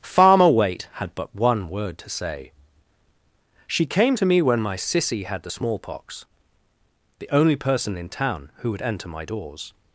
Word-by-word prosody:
Farmer 185 -1 +8
Waite 105 - +1
had - - -8
but - - -9
one 110 -4 +1
word 100 -1 -7
to - - -16
say: - - -7 1.1
"She 165 - +1
came 225 - +3
to 210 - -1
me 180 -1 +5
when 120 -6 +2
my 100 -3 -4
Sissy 115 - -1
had 95 -4 -7
the 90 - -8
smallpox; 110 +3 -7 0.9
the - - -14
only 150 +1 +4
person 130 -8 -2
in 85 0 -10
town 95 - -5
who 120 -2 -4
would 100 - -7
enter 105 -7 -5
my 80 -1 -10
doors. 80 -7 -10
115 Hz, 170 wpm, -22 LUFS, 95-150 Hz, 1.1 s, Farmer